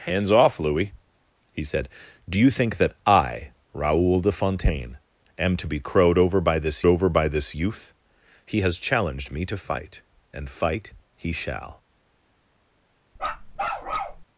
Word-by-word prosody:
"Hands 100 +2 -1
off, 105 - +6
Louis," 80 +5 -1 0.6
he 75 - -6
said. 75 - -3 0.4
"Do 95 +3 -1
you 130 +4 +8
think 120 -5 -1
that - - +1
I, - - +3 0.2
Raoul 85 +5 +2
de 105 +3 +2
Fontaine, 85 -10 -3 0.4
am 90 0 +1
to 90 - -5
be 75 -1 -4
crowed 85 +4 +4
over 90 +2 +4
by 85 -1 +2
this 80 -1 -2
over 90 +2 +5
by 80 -1 +3
this 75 -1 -3
youth? 90 +8 -6 0.5
He 110 - -1
has 90 -2 +1
challenged 70 -5 -1
me 85 +6 -5
to 110 - -5
fight, 90 - -8 0.3
and 70 0 -11
fight 70 - -4 0.2
he 85 - -6
shall." 80 - -6
85 Hz, 140 wpm, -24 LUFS, 75-95 Hz, 0.6 s, you